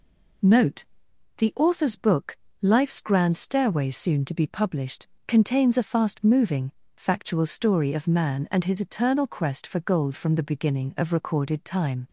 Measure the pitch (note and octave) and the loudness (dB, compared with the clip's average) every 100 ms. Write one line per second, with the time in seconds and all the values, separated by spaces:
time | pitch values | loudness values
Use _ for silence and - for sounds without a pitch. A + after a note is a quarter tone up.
0 | _ _ _ _ F#3+ A#3 D3 - - - | _ _ _ _ 4 6 4 -2 -18 -20
1 | - - - - A3 - D#4+ F4 C#4+ - | -20 -20 -20 -2 -2 2 0 2 -2 0
2 | A3 D3 - - - _ G3 A3+ C#4 - | 0 0 -2 -18 -20 _ 2 2 2 -4
3 | - G3 F3 E3 - C4+ B3+ D#3+ C3+ C3 | 0 2 2 0 -2 0 0 0 -2 -2
4 | - D3 C#3 D#3+ D#3 - G#3 C#3+ C3 - | 0 0 -2 -2 -4 -2 -4 -4 -6 -8
5 | - - - A#3 G#3 C4 B3+ A#3 A3 A3+ | -14 -18 2 2 4 2 2 2 0 0
6 | A3 - G#3 B3+ A3+ C#3 C3 - - _ | 0 2 2 4 2 0 -4 -10 -20 _
7 | - F#3 - E3 D#3+ - A3 F#3 C#3+ D3+ | -4 -2 -2 -2 -2 0 0 2 0 -2
8 | E3 E3+ D#3 C3+ C#3+ F#3+ F3 F#3+ G3 - | 0 0 0 -2 -2 -2 0 -4 -4 -2
9 | A#3+ C4+ C#4+ - D#3 C3+ - F3 E3 F3 | 0 0 -2 -2 -4 -4 -6 -6 0 0
10 | C#3+ C3+ D#3+ D#3+ D3+ D3+ D3+ C#3 C3 - | 0 -2 0 0 -2 -2 -2 -2 -4 -4
11 | E3 E3 - D3+ C#3 D#3 - F#3+ D3+ B2+ | -2 -2 -2 -2 -2 -4 -4 -4 -2 -4
12 | B2 | -6